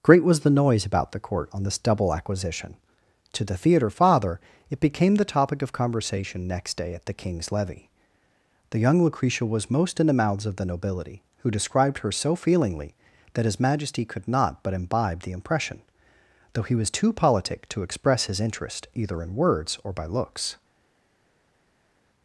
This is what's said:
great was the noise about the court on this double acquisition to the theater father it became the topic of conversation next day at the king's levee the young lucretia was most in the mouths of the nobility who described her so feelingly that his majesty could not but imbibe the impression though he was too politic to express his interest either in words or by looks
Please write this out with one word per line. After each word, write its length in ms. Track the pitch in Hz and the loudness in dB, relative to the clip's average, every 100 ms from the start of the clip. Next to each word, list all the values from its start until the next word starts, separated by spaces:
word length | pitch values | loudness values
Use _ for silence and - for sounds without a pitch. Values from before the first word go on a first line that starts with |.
great 200 | - 175 | 10 8
was 160 | 160 160 | 8 4
the 100 | 147 | 6
noise 360 | 143 143 110 | 6 6 4
about 260 | 98 92 - | 2 0 0
the 80 | - | -8
court 300 | - 92 73 | -4 -4 -4
on 120 | 98 | -6
this 140 | 98 - | -6 -2
double 360 | 117 104 95 | 0 2 2
acquisition 640 | 80 - 95 92 - - - _ _ _ _ _ | 0 -4 -6 -4 -8 -12 -18 _ _ _ _ _
to 100 | - | -8
the 140 | 104 95 | -4 0
theater 320 | 156 170 110 | 4 4 2
father 500 | - 180 151 98 85 _ _ _ | 4 4 6 2 -4 _ _ _
it 100 | 143 | -2
became 360 | 151 - 180 202 | 0 2 2 2
the 100 | - | 2
topic 360 | 147 139 143 | 0 0 -2
of 100 | 131 | -6
conversation 760 | - 123 113 - 98 98 92 90 | -2 -2 -2 -4 -4 -6 -6 -4
next 300 | 90 - - | -6 -6 -8
day 160 | 87 | -8
at 120 | 85 - | -8 -10
the 80 | |
king's 380 | 98 95 85 82 | -8 -8 -8 -4
levee 380 | 104 95 - _ _ _ _ _ _ _ _ _ | -4 -4 -8 _ _ _ _ _ _ _ _ _
the 100 | 113 | 0
young 240 | 117 175 | 4 4
lucretia 420 | 165 - 127 - 117 | 2 0 -2 -2 -2
was 240 | 110 - | -2 -2
most 300 | 135 180 - | 0 0 0
in 80 | 160 | 2
the 60 | |
mouths 320 | 131 107 101 107 | 2 2 0 -4
of 100 | 95 | -4
the 100 | 92 | -6
nobility 580 | 87 101 92 80 95 _ _ | -4 -4 -6 -8 -14 _ _
who 120 | 123 | -4
described 480 | 107 - 135 139 139 | -2 0 2 2 0
her 120 | 110 | -6
so 240 | - 143 170 | -4 -2 -2
feelingly 600 | - 180 117 80 73 _ _ _ _ | 2 2 2 -4 -10 _ _ _ _
that 120 | - 113 | -2 -2
his 140 | 95 | 2
majesty 460 | 131 147 143 - 113 | 0 0 -2 -6 -6
could 220 | - 104 | -8 -2
not 360 | 127 104 - | 0 0 -2
but 100 | 98 | -6
imbibe 500 | 95 90 113 107 85 | -4 -2 0 0 -4
the 80 | - | -8
impression 500 | 90 - 160 - - _ _ _ _ _ _ _ | -10 -4 -2 -2 -12 _ _ _ _ _ _ _
though 100 | 117 | -6
he 120 | 107 120 | -2 0
was 140 | 107 | 0
too 220 | - 220 | 0 0
politic 560 | 220 156 107 - - - | 4 4 4 0 -10 -8
to 140 | 107 | -8
express 420 | 90 - 139 123 - | -6 -2 0 2 0
his 140 | 95 | -2
interest 480 | 113 - 73 - - - | -4 -4 -10 -12 -10 -8
either 260 | 110 85 | -6 -6
in 140 | 85 101 | -6 0
words 420 | 175 101 80 - | 2 2 -2 -8
or 80 | - | -8
by 140 | 85 80 | -8 -4
looks 520 | 117 - - - - _ _ _ _ _ _ _ _ _ _ _ _ _ _ _ _ | -4 -4 -8 -10 -10 _ _ _ _ _ _ _ _ _ _ _ _ _ _ _ _